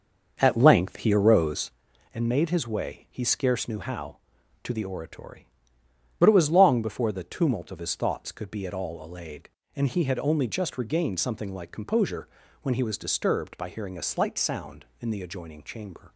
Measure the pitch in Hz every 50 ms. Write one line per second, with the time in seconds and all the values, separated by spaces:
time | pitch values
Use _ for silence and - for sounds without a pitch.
0 | _ _ _ _ _ _ _ - 135 131 - 117 123 151 127 87 90 - - -
1 | - 110 101 104 98 110 113 90 80 76 73 - - - _ _ _ _ _ _
2 | _ _ - 113 117 117 123 139 170 160 175 170 - 113 107 101 78 71 - -
3 | _ _ _ - 123 - - _ - 127 123 113 - - 110 101 - 131 127 82
4 | 73 73 - _ _ _ _ _ _ _ _ _ _ - 113 113 101 95 95 85
5 | 82 - - - - - - - - _ _ _ _ _ _ _ _ _ _ _
6 | _ _ _ _ 175 202 214 190 156 143 160 180 196 165 127 120 107 110 - -
7 | 123 110 98 95 87 _ - - 175 151 117 90 87 - 92 87 87 82 - -
8 | 120 104 76 - _ - - - 107 92 - 104 95 90 95 95 95 82 82 80
9 | 78 80 87 90 85 80 73 73 - - _ _ _ _ _ 143 139 131 - 180
10 | 156 131 131 117 - 143 160 151 135 110 - - 185 - - - 117 110 151 170
11 | 175 120 95 - - 131 113 - 110 98 95 92 85 - - - - - - 233
12 | 208 - 92 80 - _ _ - - _ _ _ _ 135 123 120 127 110 104 -
13 | - - - - - 196 147 92 78 76 - - 90 90 - 110 104 92 92 85
14 | - - - - - - - - - - 139 101 87 80 - - - _ _ _
15 | - 117 107 101 92 85 87 92 85 80 78 76 73 - - 113 107 98 90 -
16 | - 76 _